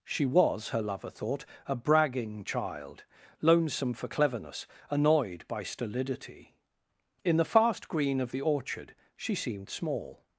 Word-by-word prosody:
She 145 - 0
was, 130 -6 +3
her 115 - 0
lover 100 -2 -5
thought, - - -5 0.2
a 135 - 0
bragging 125 -6 +2
child, - - -5 0.4
lonesome 160 -5 +4
for 120 - -7
cleverness, 130 -8 -1 0.2
annoyed 145 - +2
by - - -5
stolidity. 125 +3 -6 0.7
In 170 -3 +3
the 165 - +4
fast 225 +1 +4
green 140 -5 0
of 125 -1 -3
the 130 +1 -3
orchard 145 -3 -2 0.2
she - - -3
seemed 100 -1 -5
small. - - -5
135 Hz, 140 wpm, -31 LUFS, 120-155 Hz, 0.7 s, lonesome